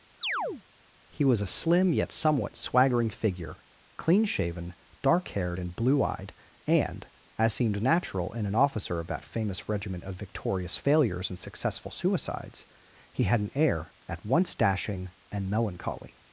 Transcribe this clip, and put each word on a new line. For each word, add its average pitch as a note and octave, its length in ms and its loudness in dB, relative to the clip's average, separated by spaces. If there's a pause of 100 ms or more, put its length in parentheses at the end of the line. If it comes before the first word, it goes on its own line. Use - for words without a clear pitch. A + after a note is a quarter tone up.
(1080)
He - 140 -2
was B2 160 4
a G2 60 0
slim F3 460 2
yet G#2 200 0
somewhat C#3 440 0
swaggering B2 540 4
figure, F2+ 460 -4 (400)
clean G3+ 280 4
shaven, F2 500 -2 (280)
dark F3 280 2
haired, F2+ 300 -2
and F2 180 -4
blue B2+ 280 2
eyed, F2 300 -4 (320)
and, C#3+ 400 0 (320)
as A2+ 160 4
seemed G#2 300 2
natural A#2+ 500 0
in A2 140 -2
an G2 80 -2
officer A2 460 2
of E2 80 -6
that D#2+ 160 -4
famous G#2+ 440 -4
regiment G2 360 -4
of F#2+ 100 -6
victorious F#2 600 -4
failures A#2+ 540 2
and F2+ 80 -4
successful - 520 -4
suicides, - 760 -4 (460)
he B2+ 120 0
had G#2 160 4
an G#2 140 -4
air G#2+ 380 0 (160)
at E2+ 160 -6
once C#3 300 0
dashing F#2+ 560 0 (200)
and G2 200 -4
melancholy. G2 680 -4 (140)